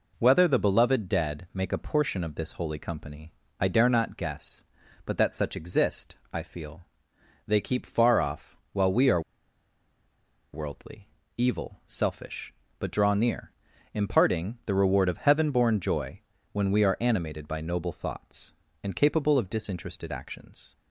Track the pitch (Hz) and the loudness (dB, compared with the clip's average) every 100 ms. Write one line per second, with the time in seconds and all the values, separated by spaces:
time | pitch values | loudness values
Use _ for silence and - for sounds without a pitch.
0 | _ _ 117 139 175 127 101 101 120 131 | _ _ 4 6 4 4 4 4 4 2
1 | 92 95 76 76 90 92 95 95 - 151 | 2 0 0 -4 -8 -6 -2 -2 -2 -2
2 | 147 95 82 76 80 - 82 78 - 78 | 0 -2 -4 -4 -8 -4 -4 -4 -6 -8
3 | 78 73 76 _ _ _ 95 110 123 120 | -8 -12 -14 _ _ _ 0 2 4 2
4 | 113 - 82 73 - - _ _ _ - | -2 -4 -6 -6 -10 -12 _ _ _ -14
5 | - 95 107 - 98 92 85 139 104 - | -8 0 0 2 -2 -4 -2 0 0 -2
6 | - - _ 85 82 87 76 82 - _ | -12 -16 _ -8 -8 -10 -10 -12 -20 _
7 | _ _ _ _ - 104 - 127 - - | _ _ _ _ -2 0 0 -6 -4 2
8 | 117 107 73 76 - _ _ 101 95 101 | 4 4 0 -4 -12 _ _ 0 2 4
9 | 135 87 82 _ _ _ _ _ _ _ | 4 2 0 _ _ _ _ _ _ _
10 | _ _ _ _ _ 76 76 71 - - | _ _ _ _ _ -8 -6 -8 -14 -16
11 | - _ _ - 123 95 - - - - | -18 _ _ -2 0 0 -8 -12 -12 -2
12 | 104 - - - - _ _ _ 95 104 | -2 -2 -14 -14 -16 _ _ _ -4 2
13 | 101 101 120 82 - _ _ _ _ 107 | 2 4 0 -2 -10 _ _ _ _ -4
14 | 104 156 170 85 87 120 - 98 98 98 | 2 4 4 2 -2 -6 -2 2 4 4
15 | 92 85 - 147 156 127 120 107 98 80 | 2 2 2 4 2 2 2 0 0 -2
16 | 65 87 _ _ _ 104 98 104 101 - | -4 -10 _ _ _ -2 2 4 2 2
17 | 123 104 82 76 73 78 80 87 87 - | 0 0 -2 -6 -6 -4 -2 -2 -2 -4
18 | 82 - _ - - _ _ _ 101 - | -6 -6 _ -12 -12 _ _ _ -8 0
19 | 147 156 147 143 95 - - 92 85 - | 2 2 2 0 0 -4 -4 -6 -8 -8
20 | 78 67 67 - - - - _ _ | -8 -8 -10 -16 -16 -18 -18 _ _